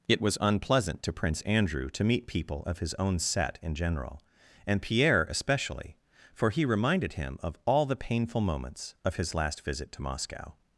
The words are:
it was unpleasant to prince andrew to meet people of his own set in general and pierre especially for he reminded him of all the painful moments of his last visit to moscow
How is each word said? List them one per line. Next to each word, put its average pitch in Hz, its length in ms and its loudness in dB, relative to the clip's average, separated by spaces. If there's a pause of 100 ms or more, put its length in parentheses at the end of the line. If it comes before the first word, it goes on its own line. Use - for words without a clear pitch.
it - 140 4
was 104 200 2
unpleasant 104 640 2
to 87 100 -2
prince 78 300 0
andrew 82 460 2
to - 140 -2
meet 117 240 2
people 76 380 -4
of 82 140 -2
his 80 160 -4
own 95 240 2
set - 420 -2
in 80 140 -4
general 78 480 -2 (420)
and 101 160 0
pierre 117 440 4
especially - 720 -4 (360)
for 110 180 2
he 156 140 0
reminded 123 480 2
him 67 300 -6
of 82 220 -6
all 143 200 4
the 131 120 -2
painful 117 440 0
moments 69 540 -4 (100)
of 90 120 0
his 87 180 -2
last 76 280 0
visit 71 300 -6
to - 100 -10
moscow - 520 -8 (220)